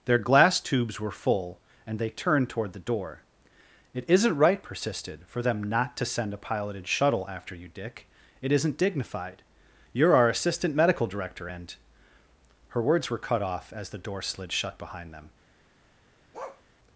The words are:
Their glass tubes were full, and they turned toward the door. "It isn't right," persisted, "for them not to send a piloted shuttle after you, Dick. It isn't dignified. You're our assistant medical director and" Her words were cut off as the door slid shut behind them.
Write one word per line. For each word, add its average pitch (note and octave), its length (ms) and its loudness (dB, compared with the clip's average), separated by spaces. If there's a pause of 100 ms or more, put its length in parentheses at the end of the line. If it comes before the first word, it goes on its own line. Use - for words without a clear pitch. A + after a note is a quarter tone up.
Their A#2+ 120 4
glass C3+ 420 6
tubes A#2+ 400 0
were G#2+ 120 -4
full, F#2 480 -2 (260)
and A2 140 -6
they A2+ 100 -2
turned C#3 400 0
toward G#2 240 -4
the G2 60 -12
door. F#2 440 -4 (720)
"It B2+ 140 -6
isn't G3 300 4
right," F3+ 260 4
persisted, F2 680 -10
"for B2 140 -4
them A2+ 220 0
not A#2 320 -2
to B2 100 -2
send G#2 280 -2
a G#2 40 -10
piloted G#2 480 -6
shuttle A2+ 440 0
after F#2 260 -12
you, F2 140 -14
Dick. - 360 -12 (360)
It C3+ 100 0
isn't C#3+ 260 2
dignified. A#2+ 680 -4 (500)
You're D#3 220 6
our A#2+ 120 8
assistant D#3+ 460 0
medical D#3+ 320 4
director F#2 420 -8
and" F2 300 -12 (920)
Her A#2+ 120 -2
words D3 300 2
were A#2 60 -2
cut G#2+ 260 -2
off F#2 280 -6
as G#2 180 -10
the G#2 80 -10
door G2 240 -8
slid F#2 300 -8
shut - 240 -6
behind E2+ 380 -12
them. D#2 160 -18 (1700)